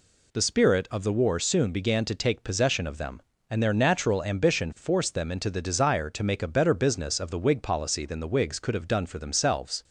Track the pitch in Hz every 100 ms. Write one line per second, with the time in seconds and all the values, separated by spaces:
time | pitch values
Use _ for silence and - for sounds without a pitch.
0 | _ _ _ 113 - - 208 92 - 107
1 | 101 107 120 85 - 185 110 92 101 110
2 | 110 104 123 - - 95 127 - 82 73
3 | 71 65 _ _ _ 110 113 104 139 180
4 | - 98 90 98 165 147 85 - - 180
5 | - 95 82 90 110 90 87 87 143 104
6 | 76 - 101 98 85 85 165 104 135 101
7 | 73 - 87 87 123 139 - 80 76 -
8 | 73 80 80 131 85 73 - 107 85 110
9 | 90 80 76 - 143 78 64 - _